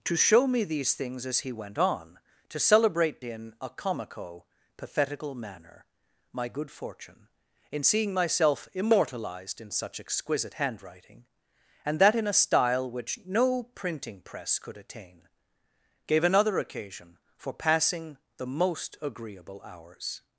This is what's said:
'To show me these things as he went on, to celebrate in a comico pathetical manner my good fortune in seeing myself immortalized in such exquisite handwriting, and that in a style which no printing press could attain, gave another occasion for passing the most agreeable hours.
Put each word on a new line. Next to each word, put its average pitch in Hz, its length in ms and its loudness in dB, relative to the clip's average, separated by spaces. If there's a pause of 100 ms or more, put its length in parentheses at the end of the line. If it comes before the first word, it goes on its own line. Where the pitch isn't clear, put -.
'To 170 120 0
show 233 320 6
me 247 160 2
these 151 300 0
things 127 320 -4
as 127 160 -2
he 131 100 -6
went 104 260 -8
on, 117 400 0 (320)
to 151 100 -6
celebrate 170 640 4
in 113 360 -8
a 131 100 -6
comico 104 760 -6 (320)
pathetical 139 580 -4
manner 90 520 -12 (460)
my 123 160 -4
good 139 200 -4
fortune - 600 -12 (420)
in 147 120 -2
seeing 208 300 4
myself 170 600 2
immortalized 127 880 0
in 110 100 -12
such - 280 -4
exquisite - 560 -4
handwriting, 113 720 -6 (600)
and 156 160 -2
that 208 140 8
in 226 120 0
a 208 60 -2
style 131 560 2
which 120 380 -6
no 247 380 2
printing 143 560 -8
press - 400 -4
could 107 160 -10
attain, 92 520 -16 (760)
gave 151 160 4
another 190 360 4
occasion 101 600 -8 (180)
for - 160 -8
passing 160 680 0 (180)
the 127 100 -6
most 156 540 -2
agreeable 101 640 -8
hours. 87 600 -12 (140)